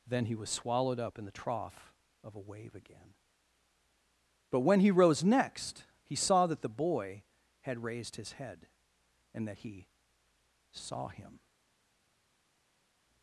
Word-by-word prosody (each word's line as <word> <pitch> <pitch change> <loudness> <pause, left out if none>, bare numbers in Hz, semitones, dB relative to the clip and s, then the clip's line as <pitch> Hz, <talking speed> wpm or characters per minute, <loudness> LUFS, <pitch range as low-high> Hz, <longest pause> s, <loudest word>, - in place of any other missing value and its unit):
Then 125 0 -2
he 115 +1 -4
was 110 -1 -9
swallowed 125 +1 -1
up 115 -3 -7
in 110 - -11
the 100 - -14
trough - - -8 0.3
of 110 -1 -17
a 105 - -13
wave 105 +3 -17
again. - - -23 1.3
But 130 - +1
when 195 +8 +6
he 205 +2 +7
rose 175 -6 +6
next, 245 +7 +1 0.2
he - - -9
saw 180 -3 +5
that 155 -5 -5
the - - -5
boy 110 - -4 0.4
had 125 -4 -7
raised 115 -1 -8
his 110 -5 -11
head, - - -14 0.7
and 110 -1 -6
that 100 -1 -12
he 100 -6 -15 0.8
saw 65 0 -9
him. - - -19
115 Hz, 140 wpm, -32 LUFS, 105-155 Hz, 1.3 s, he